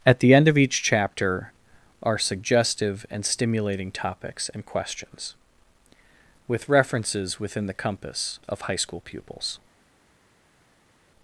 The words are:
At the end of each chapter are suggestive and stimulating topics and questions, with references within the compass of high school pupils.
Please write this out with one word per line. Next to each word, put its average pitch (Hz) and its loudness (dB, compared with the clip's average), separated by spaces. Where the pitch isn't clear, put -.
At 127 6
the 123 8
end 147 8
of 151 4
each 139 2
chapter 98 0
are 110 0
suggestive 104 -2
and 104 -8
stimulating 104 -2
topics - -8
and 104 -12
questions, - -8
with 117 -4
references 117 0
within 104 -6
the 95 -6
compass - -8
of - -8
high 95 -6
school - -6
pupils. - -12